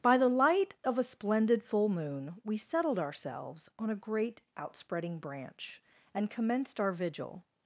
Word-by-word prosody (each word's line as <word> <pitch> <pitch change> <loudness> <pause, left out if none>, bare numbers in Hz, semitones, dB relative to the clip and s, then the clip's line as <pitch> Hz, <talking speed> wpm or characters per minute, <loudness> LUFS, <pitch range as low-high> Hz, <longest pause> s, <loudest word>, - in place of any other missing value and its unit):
By 245 +1 +8
the 255 -1 +6
light 325 +10 +5
of 260 -1 +1
a 255 - +4
splendid 220 -1 +2
full 215 -3 +2
moon 150 -5 -4
we 215 0 -2
settled 315 +4 0
ourselves 150 0 -6
on 220 0 -2
a - - -1
great 220 +2 -3 0.2
outspreading 170 -1 -6
branch, 140 -4 -10 0.3
and 200 +2 -1
commenced 235 +3 -1
our 200 -2 +3
vigil. 180 0 -6
215 Hz, 155 wpm, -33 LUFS, 170-245 Hz, 0.3 s, By